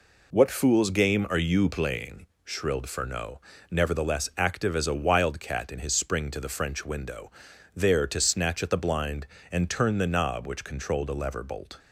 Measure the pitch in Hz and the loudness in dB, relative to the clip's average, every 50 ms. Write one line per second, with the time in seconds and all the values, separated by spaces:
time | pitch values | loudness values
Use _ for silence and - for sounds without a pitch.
0 | _ _ _ _ _ _ - 104 135 - - - - 131 117 113 110 98 92 104 | _ _ _ _ _ _ 6 6 6 6 6 2 4 6 6 6 4 4 4 4
1 | 101 98 101 104 101 - 92 85 85 82 90 98 101 92 - 90 80 71 64 57 | 4 6 4 2 2 0 0 0 2 4 4 4 4 4 2 0 -2 -2 -2 -6
2 | 57 - - - - _ _ _ _ - - - - 76 69 65 64 - - 67 | -8 -10 -14 -18 -20 _ _ _ _ -10 -10 -6 -4 -2 -2 -4 -6 -8 -8 -6
3 | 64 65 65 58 57 55 65 - _ - - - - _ 85 85 85 82 85 78 | -6 -6 -6 -8 -10 -10 -14 -16 _ -20 -20 -20 -12 _ 2 2 2 2 2 0
4 | 78 78 76 76 - - _ - 90 90 - - - 98 82 80 71 73 71 73 | 0 0 0 -2 -4 -6 _ 0 0 0 0 0 -2 0 0 0 0 0 -2 0
5 | 73 85 90 90 90 80 73 - - - 65 60 58 - - 64 69 78 - - | 2 4 4 4 4 2 -2 -6 -10 -6 -6 -6 -6 -8 -10 -8 -6 -2 -2 -2
6 | - - 92 80 76 69 - 76 67 67 - - 80 71 69 - - 73 73 71 | -2 -2 -2 -2 -2 -4 -6 -8 -8 -8 -6 -4 -4 -4 -4 -8 -6 -6 -6 -6
7 | 67 62 64 53 50 - _ - - - - - - _ _ - 98 98 90 78 | -6 -10 -10 -12 -16 -18 _ -20 -20 -20 -20 -20 -20 _ _ 2 4 4 4 4
8 | 71 69 - 82 - - - 92 87 82 82 - 98 - - 87 82 85 80 78 | 2 0 0 0 0 2 2 2 0 0 0 -2 -2 -2 -2 0 0 0 0 0
9 | 76 73 73 71 69 - - - - - 85 87 90 90 - - 123 113 107 101 | -2 -4 -4 -6 -10 -12 -18 -20 -12 -4 0 0 0 0 0 0 2 2 2 2
10 | 92 87 85 87 82 69 62 60 62 67 67 - - - 76 67 - - 80 71 | 0 2 2 0 0 0 -2 -6 -6 -8 -8 -8 -8 -10 -10 -8 -2 -2 -2 -2
11 | 71 71 69 71 69 67 - 58 58 64 55 50 - - - - _ _ | -2 -4 -4 -4 -4 -4 -6 -6 -8 -8 -10 -12 -12 -16 -20 -20 _ _